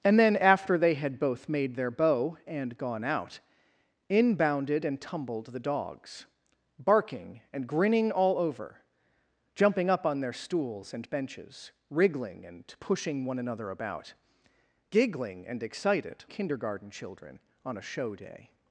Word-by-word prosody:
And 200 +3 +8
then, 220 -2 +8
after 190 -1 +6
they 170 -1 +5
had 140 -3 -4
both 135 -2 -1
made 140 -5 -1
their 125 -1 -2
bow 160 +3 +2
and 130 -6 -6
gone 120 -5 -5
out, - - -3 0.7
in 225 +3 +5
bounded 150 -2 +1
and 140 -4 -2
tumbled 120 -11 -7
the 130 +1 -9
dogs, 145 +3 -6 0.5
barking 115 - +2
and 135 -3 -6
grinning 215 - +3
all 185 0 +3
over, 160 -8 -4 0.7
jumping 195 -2 +4
up 185 -1 +2
on 140 -2 0
their 125 -2 -4
stools 125 - -5
and 115 - -10
benches, 135 -3 -8 0.2
wriggling 150 - +1
and 85 0 -18
pushing 160 -9 -2
one 130 -1 -4
another 115 -4 -6
about, 95 - -8 0.8
giggling 130 - +1
and 120 -1 -6
excited 200 - -2
kindergarten 115 - -5
children 100 - -14 0.3
on - - -6
a - - -11
show - - -6
day. - - -18
145 Hz, 145 wpm, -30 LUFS, 120-185 Hz, 0.8 s, And